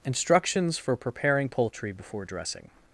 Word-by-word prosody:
Instructions 170 +5 +3
for 130 - 0
Preparing 140 +3 +1
Poultry 115 -4 -2
Before 100 +2 -11
Dressing. 90 - -8
130 Hz, 125 wpm, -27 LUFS, 110-145 Hz, -, Instructions